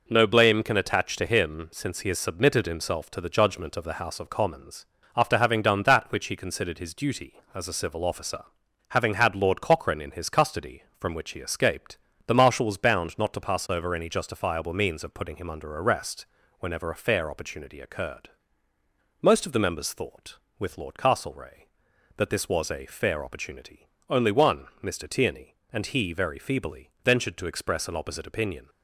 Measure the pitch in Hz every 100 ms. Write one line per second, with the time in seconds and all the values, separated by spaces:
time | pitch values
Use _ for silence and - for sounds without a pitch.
0 | _ 113 110 117 113 107 - 104 - 98
1 | - - 87 113 80 78 82 - 95 -
2 | 101 87 - 85 139 131 85 82 - 82
3 | - - 87 - 104 90 80 - 82 80
4 | 85 - 85 - 101 71 - - _ _
5 | _ - 117 113 117 113 107 101 101 127
6 | - 104 - 98 92 - 87 82 87 -
7 | 143 - - - _ 95 87 82 87 85
8 | 87 - - - - _ _ _ _ 127
9 | 117 104 117 98 95 92 - 160 - 76
10 | 71 87 - - 147 - - 65 _ _
11 | 90 80 - - 67 - 123 69 - -
12 | _ _ - 120 127 - 113 98 120 101
13 | 85 - 107 - - 92 - 87 87 85
14 | 82 98 - - 95 82 82 90 101 78
15 | 80 - - 78 85 80 76 76 101 104
16 | - - - _ _ _ 90 85 85 80
17 | - 101 78 71 - - 69 73 65 -
18 | 85 64 - _ _ _ _ _ _ _
19 | _ _ 165 160 - 117 95 78 - -
20 | 76 _ - - _ _ 98 - 69 -
21 | 131 123 - 69 65 - _ _ _ _
22 | _ - 107 101 - 87 78 71 69 -
23 | 104 78 67 - - - - - _ _
24 | _ 135 113 101 151 73 - _ 98 -
25 | - - 113 65 - _ _ 113 101 139
26 | 92 82 87 69 - 135 78 65 - _
27 | - 123 113 - 87 - - 82 - 82
28 | 76 80 78 - 104 73 65 _